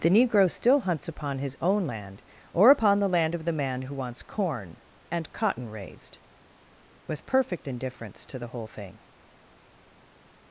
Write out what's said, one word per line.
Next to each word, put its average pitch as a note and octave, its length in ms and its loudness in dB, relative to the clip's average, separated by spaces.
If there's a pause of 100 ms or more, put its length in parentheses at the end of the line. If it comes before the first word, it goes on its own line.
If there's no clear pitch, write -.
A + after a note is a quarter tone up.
The E3 80 4
negro G3+ 400 6
still C4+ 300 4
hunts F3 280 -2
upon C#3+ 300 -4
his C3+ 240 -4
own G3 240 2
land G2+ 380 -6 (300)
or A3 180 8
upon G#3+ 260 4
the G3+ 120 0
land E3 260 2
of D#3+ 100 -8
the D#3+ 80 0
man C3+ 300 -2
who C3 100 -8
wants B2+ 300 -6
corn B2 540 -4 (340)
and E3+ 220 -4
cotton B2+ 340 -2
raised, - 520 -12 (840)
with - 200 -6
perfect B3+ 420 0
indifference B2 580 -8
to - 120 -10
the A#2+ 100 -6
whole A#2 200 -8
thing. G2+ 320 -12 (1500)